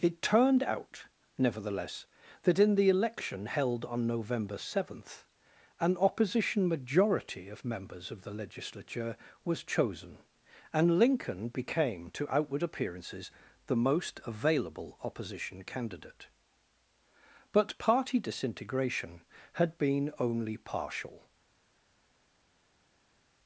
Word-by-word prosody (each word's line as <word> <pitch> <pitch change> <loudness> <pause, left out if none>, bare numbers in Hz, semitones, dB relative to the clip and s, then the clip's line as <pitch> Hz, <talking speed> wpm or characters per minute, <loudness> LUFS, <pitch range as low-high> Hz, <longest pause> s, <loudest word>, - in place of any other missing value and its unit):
It 170 -1 +1
turned 255 +4 +6
out, - - -5 0.3
nevertheless, - - -1 0.3
that 180 -1 +4
in 205 +1 +7
the 200 -1 +6
election 190 - +1
held 125 -1 0
on 120 -1 -1
November 115 -3 -2
seventh, - - -5 0.5
an 175 +2 +3
opposition 195 +1 +3
majority 160 - +2
of 105 - -13
members 95 -7 -7
of 95 - -11
the 100 - -9
legislature 115 +2 -7 0.3
was 170 -2 -1
chosen, 95 - -1 0.6
and 170 +2 +5
Lincoln 225 - +3
became, 120 - -1
to 145 - -4
outward 145 +1 +1
appearances, 90 - -5 0.4
the - - +1
most 135 +9 +1
available 115 - -1
opposition 95 +1 -7
candidate. 110 -3 -9 1.2
But 210 0 +3
party 250 +2 +3
disintegration 125 - -3 0.3
had 170 0 +1
been 140 +1 +1
only 115 -2 -1
partial. - - -7
135 Hz, 100 wpm, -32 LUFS, 110-180 Hz, 1.2 s, in